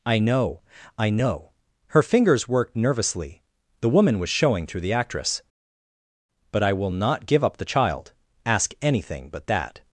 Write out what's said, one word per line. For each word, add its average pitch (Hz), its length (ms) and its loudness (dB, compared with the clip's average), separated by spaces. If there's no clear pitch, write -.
"I 113 140 2
know, 113 420 0
I 110 120 0
know." 107 420 -2
Her 156 140 4
fingers 196 460 2
worked 123 280 -2
nervously; 110 680 -2
the 117 80 2
woman 143 300 4
was 90 100 -4
showing 104 360 0
through 87 160 -8
the 92 120 -2
actress. 117 480 -4
"But 104 120 0
I 101 100 2
will 98 180 -2
not 107 360 -2
give 143 180 2
up 107 140 -2
the - 60 -6
child. 92 480 -2
Ask 110 340 0
anything 95 480 -4
but 78 180 -12
that." 90 340 -4